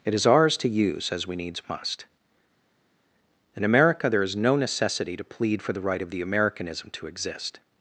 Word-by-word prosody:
It 105 Hz, -, -1 dB
is 105 Hz, -2 st, +2 dB
ours 155 Hz, 0 st, +7 dB
to 130 Hz, -, -1 dB
use 105 Hz, -4 st, 0 dB
as 90 Hz, 0 st, -4 dB
we 90 Hz, -, -6 dB
needs 85 Hz, -1 st, -7 dB
must. -, -, -5 dB, 1.5 s
In -, -, -6 dB
America 140 Hz, +7 st, +5 dB
there 110 Hz, -5 st, +2 dB
is 95 Hz, +1 st, -3 dB
no 120 Hz, +6 st, +3 dB
necessity 125 Hz, -9 st, -1 dB
to -, -, -9 dB
plead 110 Hz, -2 st, -3 dB
for -, -, -4 dB
the 100 Hz, -, -7 dB
right 95 Hz, -1 st, -2 dB
of 95 Hz, -, -7 dB
the 90 Hz, 0 st, -6 dB
Americanism 90 Hz, -4 st, -2 dB
to -, -, -9 dB
exist. -, -, -7 dB
105 Hz, 190 wpm, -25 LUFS, 90-120 Hz, 1.5 s, ours